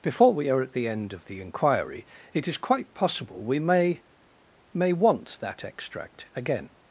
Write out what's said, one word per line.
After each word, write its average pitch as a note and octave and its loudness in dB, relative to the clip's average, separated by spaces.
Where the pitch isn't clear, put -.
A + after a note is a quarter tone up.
"Before A#3 6
we D3 -2
are C3 2
at C3 -8
the A#2+ -2
end G#2+ -4
of F#2 -14
the F#2+ -12
inquiry, F#2 0
it D3+ -2
is E3 -4
quite - -2
possible - -4
we C3 0
may F3 2
may F3+ 2
want F3 2
that - -8
extract - -12
again. B2+ -4